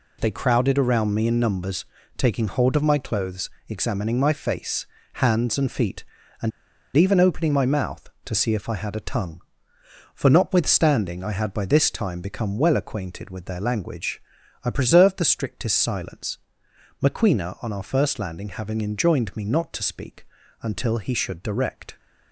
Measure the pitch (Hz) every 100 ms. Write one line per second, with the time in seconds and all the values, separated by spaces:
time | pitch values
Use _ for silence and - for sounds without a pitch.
0 | _ _ 127 - 131 120 127 135 127 120
1 | 107 104 113 117 117 95 92 98 - _
2 | _ - 127 113 107 - 127 135 151 147
3 | - 107 95 92 - - - 101 120 101
4 | 107 120 143 151 - 90 - - - _
5 | _ - 123 113 120 - 135 - 107 -
6 | - _ _ _ 117 _ _ _ _ 139
7 | 185 190 185 - 156 143 127 147 87 -
8 | - _ - 107 - 107 - 104 104 104
9 | - 123 90 80 _ _ _ _ _ -
10 | - - 139 151 196 180 147 - 156 135
11 | 90 90 95 98 107 104 95 151 - -
12 | 95 90 98 - 104 101 165 117 - 104
13 | 92 - 98 92 90 90 110 120 - 82
14 | - - _ _ _ _ 120 127 120 170
15 | 196 - 165 - 131 _ 110 - - 98
16 | 85 - - - _ _ _ _ _ _
17 | 139 - 220 117 85 - 117 101 - 131
18 | 143 - 92 82 104 - 104 110 104 104
19 | 170 151 113 - 101 143 - - - -
20 | - - - _ _ _ 117 104 117 113
21 | 120 120 - 85 113 104 131 _ - -
22 | _ _ _